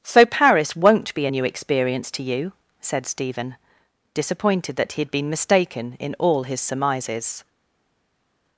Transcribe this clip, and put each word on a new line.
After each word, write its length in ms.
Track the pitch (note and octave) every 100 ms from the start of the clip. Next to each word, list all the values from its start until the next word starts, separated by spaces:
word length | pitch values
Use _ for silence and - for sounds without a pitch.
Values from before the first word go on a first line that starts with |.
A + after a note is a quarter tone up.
"So 220 | - A#3+
Paris 500 | A#3 - C#4 F#3 D3+
won't 380 | E3 F#3+ A3 -
be 140 | - C#3
a 40 |
new 140 | C3+
experience 640 | B2+ - - C3+ B2+ B2+ -
to 100 | -
you?" 300 | C3 B2 F3 _ _ _
said 260 | - C#3
Stephen, 520 | B2+ - C3 B2 B2 B2 _ _ _ _ _
disappointed 640 | - D3 F3+ G#3+ F#3+ - C3+
that 160 | -
he 80 | -
had 100 | D3
been 180 | C#3+ D3
mistaken 680 | D#3 - G3 F3 B2 A#2+ B2+
in 160 | C#3+ -
all 240 | F3 C#3+
his 180 | B2+ C3
surmises. 840 | - C3+ C#3 C3 B2 A2+ - - _ _ _ _ _ _ _ _ _ _ _